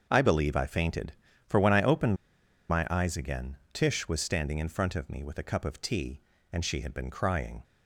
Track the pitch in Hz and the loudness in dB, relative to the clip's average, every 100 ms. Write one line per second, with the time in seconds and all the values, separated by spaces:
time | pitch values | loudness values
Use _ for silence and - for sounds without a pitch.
0 | _ 123 127 80 71 69 67 - 85 73 | _ 4 6 4 4 0 0 0 0 -2
1 | - - _ _ _ 107 98 101 110 156 | -8 -14 _ _ _ 4 6 6 6 4
2 | 185 - _ _ _ _ - 82 82 87 | 2 0 _ _ _ _ -2 0 2 0
3 | 90 78 67 65 65 67 _ - 156 - | 0 -2 -6 -6 -6 -12 _ -2 0 0
4 | - 82 - 90 73 76 80 - 92 90 | -4 -4 -2 -2 -2 -2 -4 -2 -2 -2
5 | 71 - 71 73 - 107 80 - - 101 | -6 -10 -8 -10 -4 -4 -4 -6 -6 -4
6 | 64 69 _ _ _ 90 85 69 71 69 | -4 -10 _ _ _ -4 -4 -4 -6 -8
7 | 64 - 98 87 58 60 - _ | -8 -4 -2 -2 -4 -12 -16 _